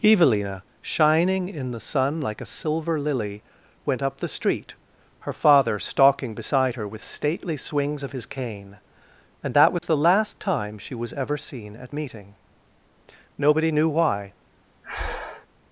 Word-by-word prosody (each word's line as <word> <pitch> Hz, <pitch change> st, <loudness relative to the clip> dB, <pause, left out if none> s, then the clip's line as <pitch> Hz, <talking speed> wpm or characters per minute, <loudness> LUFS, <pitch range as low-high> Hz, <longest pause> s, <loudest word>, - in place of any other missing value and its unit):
Evelina, 110 Hz, -, +4 dB, 0.2 s
shining 170 Hz, +4 st, +3 dB
in 135 Hz, -10 st, -5 dB
the 115 Hz, -, -6 dB
sun 140 Hz, +6 st, +1 dB
like 110 Hz, -6 st, -4 dB
a -, -, -6 dB
silver 160 Hz, 0 st, 0 dB
lily, 110 Hz, -8 st, -3 dB, 0.4 s
went 130 Hz, -, 0 dB
up 135 Hz, 0 st, -2 dB
the -, -, -2 dB
street, -, -, -1 dB, 0.5 s
her -, -, -6 dB
father 140 Hz, -7 st, +5 dB
stalking 135 Hz, +1 st, +3 dB
beside 130 Hz, +2 st, +1 dB
her 105 Hz, -4 st, -5 dB
with 110 Hz, +1 st, -10 dB
stately 160 Hz, +2 st, -1 dB
swings 145 Hz, +1 st, -1 dB
of 140 Hz, -, -6 dB
his 130 Hz, -4 st, -2 dB
cane, 105 Hz, -7 st, -8 dB, 0.7 s
and -, -, -3 dB
that -, -, +7 dB
was 175 Hz, 0 st, -3 dB
the 160 Hz, -3 st, +2 dB
last 190 Hz, +8 st, +3 dB
time 105 Hz, -, -2 dB
she 105 Hz, -, -9 dB
was 120 Hz, 0 st, -5 dB
ever 145 Hz, +1 st, -2 dB
seen 110 Hz, -7 st, -5 dB
at 125 Hz, +3 st, -12 dB
meeting. 115 Hz, -10 st, -7 dB, 1.0 s
Nobody 155 Hz, +2 st, +3 dB
knew 155 Hz, +1 st, +3 dB
why. 125 Hz, -, 0 dB
140 Hz, 150 wpm, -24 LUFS, 115-155 Hz, 1.0 s, that